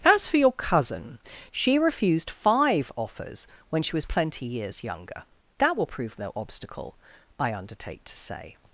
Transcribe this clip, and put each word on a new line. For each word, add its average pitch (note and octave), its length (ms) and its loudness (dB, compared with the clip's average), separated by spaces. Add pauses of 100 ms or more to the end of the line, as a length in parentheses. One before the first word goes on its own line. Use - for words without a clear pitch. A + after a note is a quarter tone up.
As G4 240 8
for - 100 2
your C4 160 6
cousin, A#2+ 640 -2 (320)
she - 260 2
refused G#3 540 2
five A3 640 2
offers - 520 -8 (220)
when D#3+ 140 0
she - 120 -4
was D3+ 100 -2
plenty D#3+ 420 -2
years A2+ 380 -4
younger; F2+ 400 -10 (360)
that D#4 180 2
will F#3+ 100 0
prove - 320 -8
no G2+ 160 -6
obstacle, - 640 -10 (420)
I B2 140 -2
undertake G2 520 -10
to - 120 -6
say." - 400 -4 (160)